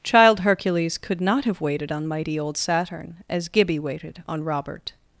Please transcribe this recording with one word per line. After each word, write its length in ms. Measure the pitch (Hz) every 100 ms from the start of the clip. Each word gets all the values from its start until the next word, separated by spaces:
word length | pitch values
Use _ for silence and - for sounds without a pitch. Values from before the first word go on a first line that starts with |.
Child 360 | - 233 226 208
Hercules 580 | 196 190 185 170 165 -
could 240 | - 180
not 240 | 185 254
have 160 | 247 185
waited 300 | 151 147 147
on 160 | 151 156
mighty 320 | 156 156 156
old 180 | 151 156
Saturn 600 | - 170 180 165 170 170 -
as 200 | 175 170
Gibbie 300 | 220 180 156
waited 440 | 147 151 156 - -
on 160 | 160
Robert. 500 | 156 147 143 - - _ _ _